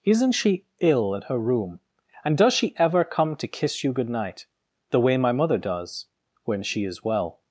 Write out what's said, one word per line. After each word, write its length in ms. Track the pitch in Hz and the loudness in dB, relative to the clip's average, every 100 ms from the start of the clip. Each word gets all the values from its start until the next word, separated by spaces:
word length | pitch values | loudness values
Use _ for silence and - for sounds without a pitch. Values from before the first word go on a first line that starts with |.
"Isn't 300 | - 226 262 | 2 2 2
she 320 | 247 208 185 _ _ | 2 0 0 _ _
ill 360 | 170 135 101 | 2 4 0
at 100 | 98 | -4
her 140 | - 131 | -4 -2
room? 400 | 113 123 95 85 _ _ _ - | 0 0 -2 -10 _ _ _ -8
And 120 | 151 151 | -2 4
does 160 | 220 | 4
she 200 | - 202 - | 4 -4 0
ever 260 | 165 175 | 2 2
come 320 | 170 - 160 151 | 0 0 -2 -2
to 100 | 123 | -8
kiss 360 | - 147 - | -4 -4 -2
you 100 | 139 | -2
good 160 | 131 120 | -2 -4
night, 360 | 120 98 - - _ _ _ _ | -4 -6 -10 -20 _ _ _ _
the 100 | 127 | 2
way 180 | 123 127 | 4 4
my 140 | 127 | 2
mother 260 | 123 160 110 | 2 0 0
does, 500 | 98 87 87 - - _ _ _ | -2 -6 -8 -14 -18 _ _ _
when 200 | - 101 | -6 -4
she 200 | 98 110 | -4 -4
is 200 | 98 90 | -4 -6
well?" 360 | 110 107 87 - _ | -4 -2 -4 -8 _